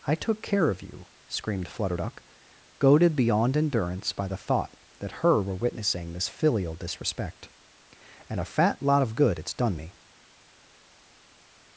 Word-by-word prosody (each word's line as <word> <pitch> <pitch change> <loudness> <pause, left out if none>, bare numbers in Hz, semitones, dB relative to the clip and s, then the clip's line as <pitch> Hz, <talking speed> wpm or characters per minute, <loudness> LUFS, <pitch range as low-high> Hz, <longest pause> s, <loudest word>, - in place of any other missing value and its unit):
"I 150 - +3
took 215 +5 -2
care 195 -7 +2
of 95 - -7
you," - - -15 0.2
screamed 95 -5 -4
Flutter 95 -5 -3
Duck, 85 - -7 0.6
goaded 150 +4 +6
beyond 120 +2 +3
endurance 110 - 0
by 100 -1 -4
the 95 0 -5
thought 100 - -2 0.2
that 100 -1 -8
her 170 -10 +5
were 95 -1 -4
witnessing 95 -6 -2
this 90 +1 -1
filial 100 - 0
disrespect. 85 0 -6 0.8
"And - - -4
a - - -3
fat - - +1
lot 140 0 +5
of 115 -4 -2
good 145 - +3
it's - - -5
done 115 -8 0
me." 80 +1 -11
110 Hz, 155 wpm, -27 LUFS, 95-140 Hz, 0.8 s, goaded